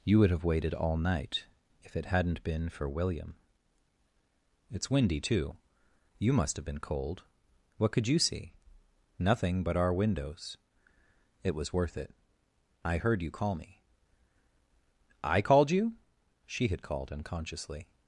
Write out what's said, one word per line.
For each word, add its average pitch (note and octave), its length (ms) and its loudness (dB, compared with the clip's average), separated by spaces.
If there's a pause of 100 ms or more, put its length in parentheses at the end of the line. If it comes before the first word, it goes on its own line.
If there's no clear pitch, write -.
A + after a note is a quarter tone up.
"You G#2 160 6
would G2+ 120 8
have E2+ 120 0
waited D#2+ 300 2
all E2 240 0
night D#2+ 480 -2 (380)
if - 120 -20
it E2 100 -4
hadn't F2 380 0
been E2 260 -2
for D2 200 -6
William. D#2+ 460 -4 (1400)
It's G#2 180 -6
windy G2+ 320 2
too. D#2 360 -2 (600)
You A2 160 2
must E2 220 2
have D2 100 -8
been C#2+ 140 -6
cold. C#2+ 440 -6 (540)
What G#2+ 140 2
could A2+ 160 0
you C#3+ 100 2
see? - 360 -2 (680)
Nothing F2+ 440 2
but E2 140 0
our F2+ 160 2
windows." F2 640 -2 (840)
"It F#2 100 0
was D2+ 200 -6
worth F2 240 -2
it. - 180 -10 (680)
I E2+ 140 0
heard G#2 260 0
you D#2+ 100 -4
call G#2 240 -4
me." - 280 -14 (1400)
"I E2+ 200 2
called C#3 280 6
you?" G#3+ 280 0 (480)
She - 240 -2
had E2+ 120 -2
called C#2 300 -6
unconsciously. D#2 800 -10 (180)